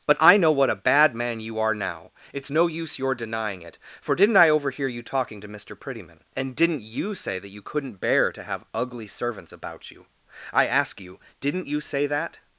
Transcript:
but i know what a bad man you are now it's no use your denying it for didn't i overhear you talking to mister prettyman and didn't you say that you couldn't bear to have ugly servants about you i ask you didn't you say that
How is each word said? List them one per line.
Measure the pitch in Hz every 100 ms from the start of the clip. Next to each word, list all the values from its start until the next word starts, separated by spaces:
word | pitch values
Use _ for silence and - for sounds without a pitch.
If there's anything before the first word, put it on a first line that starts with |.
| -
but | 147
i | 160 202
know | 165
what | 139 131
a |
bad | 104 127 143 151
man | 117 120 113
you | 113 110
are | 110
now | 107 95 82 85 _ -
it's | 143 -
no | 147 170
use | 160 160 -
your | 131
denying | 123 110 113 107 95
it | 82 - - -
for | - 139
didn't | 214 208
i | 160
overhear | 151 143 - 135
you | 120
talking | 117 135 120 107
to | 101
mister | 107 - 104
prettyman | - 117 85 82 _ -
and | 135 127
didn't | 170 151
you | 107 117 196
say | 196 113 95
that | 98
you | 101
couldn't | - 151 139 101
bear | 113 139 104
to | 95
have | 95 95 -
ugly | 110 127 120 107
servants | - 120 104 85
about | 85 87 82 -
you | 80 - _ _ - -
i | 127 123
ask | 127 143 -
you | 90 92 - _
didn't | 139 180 175
you | 147
say | - 143 143
that | 147 165 - _